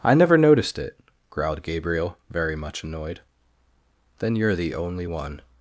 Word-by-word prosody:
"I 130 - +6
never 170 +1 +8
noticed 150 -2 +6
it," - - -9 0.3
growled - - -4
Gabriel, 80 0 -4
very 80 -2 -2
much 75 -1 -9
annoyed. 80 +1 -9 1.0
"Then 115 0 -1
you're 110 -3 +1
the 85 -2 -3
only 90 +1 -6
one! 75 -4 -8
85 Hz, 150 wpm, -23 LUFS, 80-110 Hz, 1.0 s, never